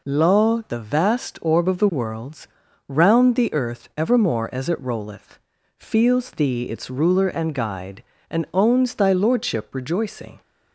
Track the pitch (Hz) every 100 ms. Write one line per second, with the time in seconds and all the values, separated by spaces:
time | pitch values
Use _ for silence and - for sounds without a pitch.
0 | - 143 165 202 220 226 - 120 107 147
1 | 190 247 - - 165 160 170 180 208 160
2 | 113 110 127 160 - _ _ _ - 139
3 | 180 240 254 233 240 147 120 120 - -
4 | 165 240 196 117 110 127 135 170 127 113
5 | 104 101 _ - _ _ _ _ - 220
6 | 240 247 - - 143 123 123 113 - 131
7 | 165 185 190 160 160 135 110 95 92 95
8 | _ _ _ 165 - 180 220 254 254 -
9 | 196 185 208 247 - 113 - 131 127 180
10 | 220 - - - _ _ _